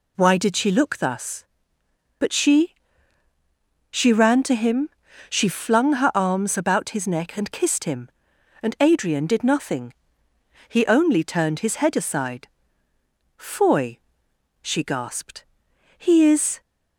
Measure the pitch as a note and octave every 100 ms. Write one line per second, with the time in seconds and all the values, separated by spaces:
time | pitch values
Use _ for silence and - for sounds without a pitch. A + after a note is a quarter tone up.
0 | _ - F#3 F#3 G3 - G#3 F#3+ D4 -
1 | C#3+ A#2+ - - _ _ _ _ _ _
2 | _ _ - - D4 C#4+ E4+ _ _ _
3 | _ _ _ _ _ _ _ _ _ -
4 | B3+ A3 A3 B3 C4+ A#3 A#3 A#3+ D4+ _
5 | _ - - - G3 - - A3+ C#4 C#4
6 | C#4 G3+ F#3+ F#3 G3+ - F#3 G3 - A3
7 | F#3 E3 E3+ - G#3 - F4 - - B2+
8 | A#2+ _ _ _ _ _ A3+ - D4 E4+
9 | F3+ D3 D#3 A3 B3 C#4 - C#3+ A#2+ _
10 | _ _ _ _ _ _ _ A#3 - A#3
11 | F4 F#3+ D#3+ F3 D#3 D#3 A3 - D4+ C4
12 | - D3+ B2+ B2 - _ _ _ _ _
13 | _ _ _ _ - - G4 F#3 B2 A#2
14 | _ _ _ _ _ _ - - D3 C3+
15 | A#2+ - - - _ _ _ _ _ _
16 | - E4 D4+ D4+ - - _ _ _